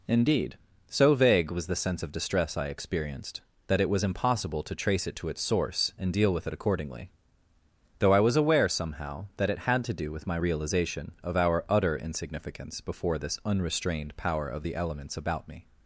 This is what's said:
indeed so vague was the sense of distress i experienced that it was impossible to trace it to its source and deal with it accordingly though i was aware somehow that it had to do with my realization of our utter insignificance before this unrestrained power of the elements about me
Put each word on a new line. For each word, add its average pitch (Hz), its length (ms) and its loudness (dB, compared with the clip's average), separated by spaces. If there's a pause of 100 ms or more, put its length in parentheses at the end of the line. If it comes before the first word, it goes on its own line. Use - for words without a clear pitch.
indeed 117 500 2 (300)
so 143 280 6
vague 107 360 6
was 87 160 -4
the 87 80 0
sense 90 280 -2
of 73 80 -6
distress 82 460 -2
i 73 100 -2
experienced 73 760 -6 (260)
that 95 140 2
it 90 80 2
was 98 140 2
impossible 95 600 -2
to - 120 -8
trace 98 320 0
it 82 100 -8
to 82 120 -6
its - 120 -8
source - 560 -2
and 92 140 -2
deal 101 220 2
with 82 140 -4
it - 60 -4
accordingly 78 560 -4 (920)
though 98 140 6
i 98 60 8
was 117 160 4
aware 151 320 4
somehow 73 600 -6 (100)
that 98 140 2
it 92 80 -2
had 123 260 0
to 117 80 -4
do 76 180 -4
with 78 160 -8
my 87 100 -2
realization 82 760 0 (100)
of 87 140 -2
our 85 320 2
utter 95 280 2
insignificance - 840 -8
before 85 380 -2
this 73 260 -6
unrestrained 85 680 -2
power 78 340 -2
of 76 160 -6
the 85 120 -4
elements 78 420 -6
about 80 320 -6
me 73 180 -16 (180)